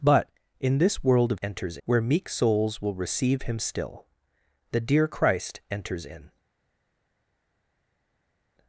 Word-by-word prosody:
But 145 0 +6 0.3
in 135 +1 +1
this 185 +6 +2
world 125 -2 +4
of 110 - -2
enters, 95 -3 -6
Where 120 0 +3
meek 135 +11 0
souls 110 -2 +1
will 105 -1 -3
receive 125 +9 0
Him 115 -1 -5
still, - - -5 0.7
The 120 - +1
dear 150 +7 +3
Christ - - 0
enters 95 -4 -6
in. - - -16
115 Hz, 125 wpm, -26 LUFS, 105-135 Hz, 0.7 s, But